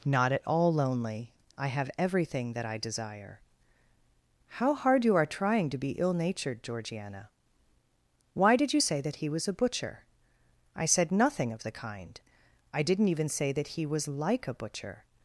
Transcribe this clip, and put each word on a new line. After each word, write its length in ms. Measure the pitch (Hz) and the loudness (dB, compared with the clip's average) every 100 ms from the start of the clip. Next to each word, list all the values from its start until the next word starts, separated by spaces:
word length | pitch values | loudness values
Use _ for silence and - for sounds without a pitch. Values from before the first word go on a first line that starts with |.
"Not 260 | 139 135 127 | 2 2 4
at 100 | 135 - | 2 0
all 260 | 160 170 | 4 4
lonely. 580 | 156 135 127 113 107 120 _ _ - | 4 2 0 -2 -6 -10 _ _ -8
I 80 | 139 | -4
have 240 | 135 135 | -2 -4
everything 580 | - 180 185 160 135 120 | -2 0 2 0 -4 -4
that 120 | 117 | -4
I 140 | 117 110 | -6 -6
desire. 640 | 113 110 110 104 98 98 _ _ _ _ _ _ _ _ _ _ _ | -6 -6 -8 -10 -14 -18 _ _ _ _ _ _ _ _ _ _ _
How 260 | - 254 | 0 0
hard 300 | 277 262 262 | 2 4 6
you 100 | 233 185 | 6 4
are 100 | 151 | 4
trying 420 | - 196 226 151 | 0 2 2 2
to 80 | 131 | -2
be 140 | 139 | -4
ill 220 | - 180 | 0 0
natured, 500 | 175 165 190 143 113 | 2 0 -2 -6 -6
Georgiana." 680 | - 117 110 110 104 98 101 _ _ _ _ _ _ _ _ _ _ | -8 -8 -8 -10 -10 -14 -16 _ _ _ _ _ _ _ _ _ _
"Why 220 | - 196 247 | 2 4 6
did 160 | 285 | 4
you 80 | 302 | 2
say 240 | - 147 | 2 0
that 160 | 143 - | -4 -4
he 120 | 156 | -4
was 180 | 160 - | -2 -2
a 100 | 180 | 0
butcher?" 480 | - - 107 - _ _ _ _ _ _ _ - | -2 0 -6 -10 _ _ _ _ _ _ _ -4
"I 100 | 160 | 2
said 260 | - 165 | 2 4
nothing 400 | 190 262 - 123 | 4 2 2 -4
of 120 | 110 | -4
the 80 | 113 | -8
kind. 480 | - 117 101 82 - _ _ _ _ _ | -8 -12 -12 -16 -18 _ _ _ _ _
I 80 | 147 | -4
didn't 260 | 147 185 208 | 0 2 2
even 220 | 156 156 | 2 -2
say 240 | - 143 | -2 -2
that 140 | 139 143 | -2 -4
he 180 | - 151 | -6 -2
was 200 | 156 147 | -2 -2
like 420 | 139 156 254 - | -4 0 0 -2
a 60 | |
butcher. 520 | 117 107 - 107 92 _ _ | -8 -10 -10 -12 -14 _ _